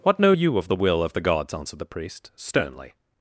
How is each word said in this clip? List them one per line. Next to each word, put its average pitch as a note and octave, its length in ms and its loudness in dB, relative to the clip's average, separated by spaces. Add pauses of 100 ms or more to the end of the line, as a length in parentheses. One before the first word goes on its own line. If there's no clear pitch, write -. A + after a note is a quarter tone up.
"What G3 160 2
know G3 140 6
you E3+ 280 2
of F2 100 -2
the F#2+ 80 2
will F2+ 280 2
of E2 100 -4
the F#2+ 80 -4
gods?" E2 320 0
answered D2+ 260 -10
the D#2+ 60 -10
priest, - 500 -12
sternly. C2+ 580 -6 (280)